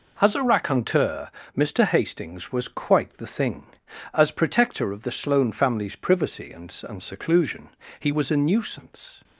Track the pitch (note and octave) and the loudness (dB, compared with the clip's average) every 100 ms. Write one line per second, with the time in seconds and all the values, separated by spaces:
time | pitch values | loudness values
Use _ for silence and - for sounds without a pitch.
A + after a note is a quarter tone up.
0 | _ - G#3 C#4 B3+ D3 - C3 A2 D3+ | _ 2 2 2 2 2 2 0 2 2
1 | A2 D2 D2 - - - D3 - G3 D#3+ | 2 -2 -10 -16 -8 -2 0 2 4 4
2 | G#2+ - E2 F2+ - B2 - - - F3 | 0 -8 -10 -10 -6 -6 -6 -10 2 2
3 | - - A2+ - C3 D2 - - _ - | 2 -12 -12 -2 -2 -2 -14 -20 _ -18
4 | - - D3+ - D#3+ - A#3+ - A2 G2+ | -4 2 2 2 0 2 0 0 -4 -2
5 | A#2+ - C#3+ C#3+ B2 - C3+ A2+ G2+ - | -6 -6 0 2 2 2 0 2 -4 -6
6 | - F3+ E3 - - - F2 - - G2 | 0 0 0 -6 -14 -12 -14 -12 -10 -10
7 | - G2 - E3+ C3+ - D2+ _ - - | -10 -10 2 2 2 -4 -14 _ -20 -4
8 | D3 D3 C#3+ D3 D3 A3 G#3 - - - | -2 0 0 2 2 2 -2 -12 -18 -20
9 | - - _ | -20 -20 _